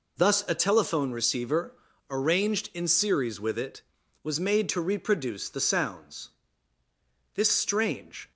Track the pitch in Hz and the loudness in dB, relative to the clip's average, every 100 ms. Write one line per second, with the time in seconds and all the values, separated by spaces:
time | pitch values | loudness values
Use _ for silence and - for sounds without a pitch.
0 | _ - 185 202 - 160 190 220 170 156 | _ 2 4 4 0 0 4 4 4 0
1 | 135 120 - 127 117 156 175 - _ _ | 0 -2 -2 -2 0 0 -2 -16 _ _
2 | _ 135 139 180 208 208 - 175 175 - | _ -2 2 2 2 -2 -4 -4 0 0
3 | 208 165 120 101 110 107 131 - _ _ | 2 2 0 -2 -2 -2 -4 -8 _ _
4 | _ _ 151 147 185 214 190 185 170 202 | _ _ -6 -2 2 2 2 -2 -2 -2
5 | - 196 131 101 - 139 - 185 131 87 | 0 0 0 -4 -6 -4 0 0 0 -4
6 | - - - _ _ _ _ _ _ _ | -16 -18 -18 _ _ _ _ _ _ _
7 | _ _ _ - 214 - - 202 220 113 | _ _ _ -2 0 0 0 0 0 -2
8 | 85 - - | -8 -18 -18